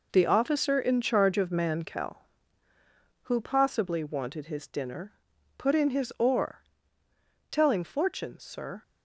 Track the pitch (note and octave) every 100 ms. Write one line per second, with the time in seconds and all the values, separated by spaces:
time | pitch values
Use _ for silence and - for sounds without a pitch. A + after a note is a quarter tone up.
0 | _ F#3+ D3 G3+ A#3+ D4 - C#4 - B3
1 | - A3 G3 F#3+ F3+ E3+ E3+ D#3+ E3 -
2 | D2 - _ _ _ _ _ _ _ _
3 | _ _ - A#3+ A3+ C4+ C4+ - F3+ E3+
4 | D3+ D3 C3 D#3 D3 D3+ - D3 B2+ B2+
5 | G3+ _ _ _ _ - C4+ D#4 C#4+ C4
6 | B3+ - A#3+ A#3+ - - _ _ _ _
7 | _ _ _ _ _ - D4+ G3 F3 C#4
8 | F#4 - C3 B2 - - C3+ G3+ _ _